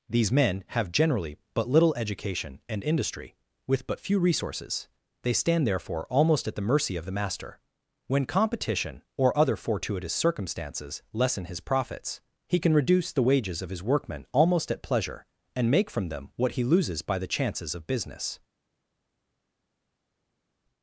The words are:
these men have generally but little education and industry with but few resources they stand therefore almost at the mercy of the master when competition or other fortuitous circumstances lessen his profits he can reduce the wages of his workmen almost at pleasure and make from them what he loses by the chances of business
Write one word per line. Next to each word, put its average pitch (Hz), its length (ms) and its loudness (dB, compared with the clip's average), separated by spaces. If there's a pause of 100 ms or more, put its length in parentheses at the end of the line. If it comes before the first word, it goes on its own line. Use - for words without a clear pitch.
these 110 220 2
men 107 360 2
have 104 240 -2
generally 101 460 0 (160)
but 113 160 0
little 160 260 6
education 98 720 -4
and 104 160 -4
industry 143 520 -2 (320)
with 131 180 0
but 170 140 -4
few 202 180 0
resources - 720 -2 (340)
they 123 120 0
stand 165 340 2
therefore 90 400 -2
almost 151 400 2
at - 80 -6
the 107 60 -2
mercy 113 340 0
of 82 100 -4
the 92 60 -4
master 98 480 -6 (480)
when 139 180 2
competition 143 760 -2 (120)
or 131 220 2
other 143 180 4
fortuitous 98 580 -2
circumstances 82 880 -4 (100)
lessen 110 320 0
his 82 140 -10
profits - 600 -4 (280)
he 180 120 2
can 160 140 4
reduce 156 380 4
the 131 120 2
wages 117 400 2
of 87 100 -6
his 87 120 -6
workmen 101 480 -2
almost 165 400 2
at - 140 -4
pleasure 92 420 -2 (280)
and 117 140 2
make 165 220 2
from 92 180 -2
them 71 280 -8
what 123 160 0
he 127 100 -2
loses 120 400 2
by 95 160 -2
the 90 80 -4
chances 98 480 -4
of 85 140 -12
business - 500 -6 (2500)